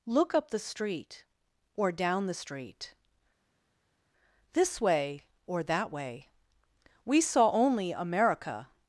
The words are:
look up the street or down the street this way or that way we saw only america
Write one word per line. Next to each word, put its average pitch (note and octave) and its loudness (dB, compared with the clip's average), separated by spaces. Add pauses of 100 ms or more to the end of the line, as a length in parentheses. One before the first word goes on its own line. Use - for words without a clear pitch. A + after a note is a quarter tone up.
look C#4+ 4
up D4+ 0
the A3 -4
street - -8 (500)
or G3 2
down F3+ 0
the F#3 -2
street - -12 (1600)
this - 0
way C#3+ 0 (200)
or F3 -4
that E3+ -2
way C#3 -10 (760)
we C#4+ 4
saw A#3+ 4
only A3 2
america E3+ -2 (180)